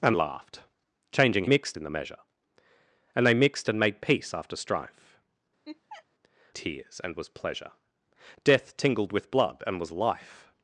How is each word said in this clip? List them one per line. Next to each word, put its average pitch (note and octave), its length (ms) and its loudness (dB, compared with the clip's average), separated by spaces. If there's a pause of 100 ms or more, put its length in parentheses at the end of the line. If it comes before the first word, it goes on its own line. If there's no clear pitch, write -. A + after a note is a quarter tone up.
And A#2+ 140 4
laughed, D2+ 480 -4 (500)
changing G#2 340 2
mixed C#3 340 0
in D#2+ 80 -12
the D2+ 80 -10
measure, D2 280 -8 (960)
And A#2+ 100 2
they A#2+ 100 6
mixed C#3 340 2
and G#2+ 100 0
made G#2+ 240 0
peace B2+ 320 0
after E2 200 -10
strife; - 640 -8 (1400)
Tears, - 500 -12
and F2 100 -8
was E2 140 -10
pleasure; - 440 -10 (680)
Death - 360 4
tingled G#2+ 340 0
with G2+ 180 -2
blood, B2 360 0
and G2 120 -4
was E2 140 -6
life. - 580 -6 (140)